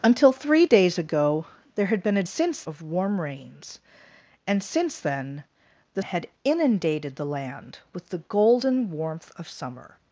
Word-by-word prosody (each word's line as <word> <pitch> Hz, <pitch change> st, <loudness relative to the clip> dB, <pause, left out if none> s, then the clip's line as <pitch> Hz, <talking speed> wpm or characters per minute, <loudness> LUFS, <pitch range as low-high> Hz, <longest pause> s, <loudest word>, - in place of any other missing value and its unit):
Until 245 Hz, +4 st, +7 dB
three 305 Hz, +5 st, +4 dB
days 190 Hz, -, +6 dB
ago 155 Hz, -1 st, 0 dB, 0.3 s
there 205 Hz, -1 st, +1 dB
had 220 Hz, -1 st, 0 dB
been 205 Hz, +1 st, +1 dB
a 200 Hz, -, +2 dB
since 325 Hz, -, -2 dB
of 160 Hz, 0 st, -11 dB
warm 185 Hz, +4 st, -2 dB
rains, 135 Hz, -, -11 dB, 0.7 s
and 200 Hz, -1 st, +1 dB
since 325 Hz, -, -2 dB
then 140 Hz, -1 st, -5 dB, 0.5 s
the 195 Hz, -, -2 dB
had 180 Hz, -3 st, -4 dB, 0.2 s
inundated 185 Hz, -, +1 dB
the 145 Hz, -, -6 dB
land 140 Hz, -2 st, -8 dB
with 180 Hz, 0 st, -12 dB
the 180 Hz, -3 st, -7 dB
golden 245 Hz, +3 st, +3 dB
warmth 160 Hz, 0 st, -7 dB
of 170 Hz, -, -12 dB
summer. 125 Hz, 0 st, -12 dB
180 Hz, 155 wpm, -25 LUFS, 155-230 Hz, 0.7 s, Until